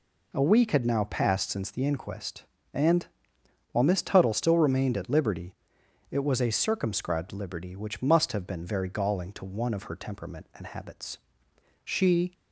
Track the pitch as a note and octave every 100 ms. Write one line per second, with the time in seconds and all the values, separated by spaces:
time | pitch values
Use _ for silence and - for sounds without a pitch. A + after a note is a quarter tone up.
0 | _ _ _ - D3 A3+ A#3 C#3 A#2 A2+
1 | G#2 - B2 F#2+ - G2+ F#2+ - C#3 C#3+
2 | - A2 - - _ _ _ C3+ D#3 F3
3 | - _ _ _ _ _ _ A#2+ C#3 F#3+
4 | - F#3+ B2+ G#2+ - E3+ D3 C3 C3+ A2+
5 | F#2 C#3+ A#2+ E2+ F2+ _ _ _ _ _
6 | _ C#3 C#3 B2+ A#2+ - - A3 A#2 G2
7 | - E2 F2+ G2 F#2+ F2 F2+ F#2+ G#2+ -
8 | C3 D#3+ - G#2 F#2 F2+ F2 G2+ F#2+ G2
9 | G2+ G2 F2+ - F#2+ G2 B2 G2+ - G2
10 | - G2 - E2+ - - F#2 - - -
11 | - - _ _ _ _ _ _ - -
12 | F#3 F3 F3+ _ _